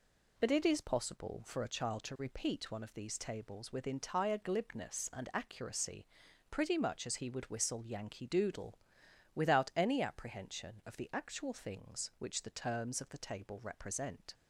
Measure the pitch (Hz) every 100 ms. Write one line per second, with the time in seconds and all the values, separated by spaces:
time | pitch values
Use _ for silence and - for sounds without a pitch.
0 | _ _ _ _ 233 294 330 302 - 123
1 | - - - 113 113 131 113 - 120 110
2 | - 135 135 - 311 185 - 110 110 -
3 | 107 - - 110 104 101 113 127 131 131
4 | - 185 202 208 - 196 226 220 - -
5 | - 135 127 - - - 113 - - -
6 | - - - - _ - 311 339 156 -
7 | 120 - 127 127 - 110 - 117 113 107
8 | 104 - 120 175 202 - 113 - _ -
9 | - - - - 156 139 131 - 196 277
10 | 147 - 117 101 95 - 87 110 - -
11 | - 262 - - 277 - - 190 - -
12 | - _ 120 - - - 123 117 117 127
13 | 127 - - 101 101 104 113 - 101 98
14 | 135 82 - -